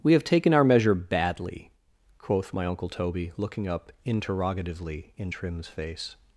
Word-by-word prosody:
We 155 - +7
have 155 -2 +6
taken 170 +2 +5
our 145 -2 +8
measure 115 -6 +7
badly, 90 -1 -3 0.5
quoth 95 -2 -2
my 90 -2 -2
uncle 90 0 -4
Toby, 90 -1 -4
looking 105 -1 -5
up 85 -1 -6
interrogatively 95 -7 -4
in 95 -4 -7
Trim's 85 -2 -7
face. 80 0 -8
90 Hz, 150 wpm, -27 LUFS, 85-105 Hz, 0.5 s, our